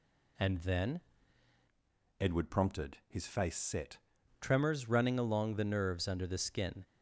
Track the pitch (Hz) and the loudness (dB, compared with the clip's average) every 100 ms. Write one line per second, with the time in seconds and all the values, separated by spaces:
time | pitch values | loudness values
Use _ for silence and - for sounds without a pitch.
0 | _ _ _ - 98 92 87 90 104 170 | _ _ _ 0 0 2 0 0 0 -4
1 | - _ _ _ _ _ _ _ _ _ | -10 _ _ _ _ _ _ _ _ _
2 | _ _ 95 82 78 - 95 - 71 - | _ _ 0 2 2 2 2 0 -8 -10
3 | _ - - - 90 - - 90 - - | _ -8 -6 -2 -2 -2 -6 -6 -8 -14
4 | _ _ _ _ - 135 151 147 117 120 | _ _ _ _ 0 2 2 -2 2 2
5 | 127 127 120 107 107 107 104 104 95 87 | 4 2 2 2 2 0 0 2 0 -2
6 | - 92 90 92 - - 90 92 - _ | -2 -2 -2 -2 -4 -2 -4 -6 -16 _